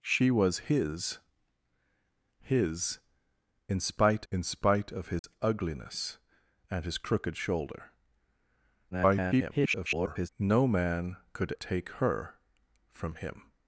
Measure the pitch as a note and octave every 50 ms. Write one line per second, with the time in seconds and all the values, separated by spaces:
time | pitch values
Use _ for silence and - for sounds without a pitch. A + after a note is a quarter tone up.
0 | - - - - B2+ C3 B2+ A2 G2 F#2 F2 - - - D3+ C#3+ F2+ D2+ D2+ E2+
1 | - - - - _ _ _ _ _ _ _ _ _ _ _ _ _ _ _ _
2 | _ _ _ _ _ _ _ _ - - C3+ B2+ G2+ D#2+ E2 F2 - - - -
3 | _ _ _ _ _ _ _ _ _ _ _ _ _ - G2+ F#2+ - - - -
4 | G#2+ G#2+ G#2+ G#2 - - - F#2 F2 - - _ - G2+ G2+ G#2 G2+ - - F#2+
5 | F2+ - F#2 E2+ - - _ _ - A2+ A2 G#2 F#2+ E2+ D2+ B1+ G#1 - - -
6 | - - - _ _ _ _ _ _ _ _ _ _ _ G2 F2+ D#2+ E2+ E2 -
7 | - - A#2 G2+ - F2 D#2+ - - - F2+ E2 D2 C#2 - - - - _ _
8 | _ _ _ _ _ _ _ _ _ _ _ _ _ _ _ _ _ _ F#2 F2+
9 | F#2+ F#2+ G2 G2 F#2 F#2 F#2 B2+ F2+ - - C#3+ C#3+ - - - F2+ - - -
10 | F2+ F2 - - F2+ - _ - G#2 G2 A2 A#2+ C#3 C3 G#2 F2+ F2 E2+ E2+ F2
11 | F2 F2+ F2+ - _ _ _ - F#2+ D#2+ - - - - G2 F2+ - - - -
12 | C3+ A#2 C#2+ G#1+ - - - _ _ _ _ _ _ _ _ _ _ _ _ -
13 | - E2 D#2+ - - E2 - - - _ _ _ _